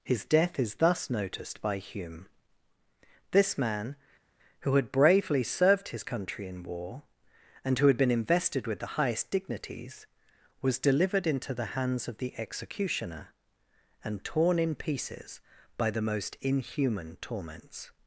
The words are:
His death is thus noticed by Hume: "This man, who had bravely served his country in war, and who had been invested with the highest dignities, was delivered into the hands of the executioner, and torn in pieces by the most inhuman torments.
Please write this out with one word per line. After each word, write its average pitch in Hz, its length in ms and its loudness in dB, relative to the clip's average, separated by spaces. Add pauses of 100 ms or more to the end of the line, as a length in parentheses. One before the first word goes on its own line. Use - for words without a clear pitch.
His 120 220 0
death 160 340 2
is 113 160 -2
thus 175 340 2
noticed - 520 -4
by 104 160 0
Hume: 87 500 -8 (1000)
"This - 260 4
man, 113 420 -2 (640)
who 135 160 2
had 120 160 0
bravely 151 500 6
served 190 460 2
his - 160 -8
country 101 420 -6
in 90 160 -8
war, 90 400 -6 (640)
and 131 120 2
who 143 100 6
had 131 100 8
been 127 140 4
invested 120 540 0
with 107 140 -4
the - 160 -10
highest 127 360 0
dignities, 123 760 -6 (540)
was 131 180 0
delivered 170 480 2
into 139 260 -2
the 113 240 -4
hands 127 300 -2
of 117 120 -8
the 123 180 -4
executioner, 98 960 -6 (720)
and 107 180 -4
torn 170 380 2
in 165 160 0
pieces - 640 -6 (360)
by 110 140 2
the 107 100 -2
most 107 400 -2
inhuman 120 760 0
torments. 80 720 -10 (160)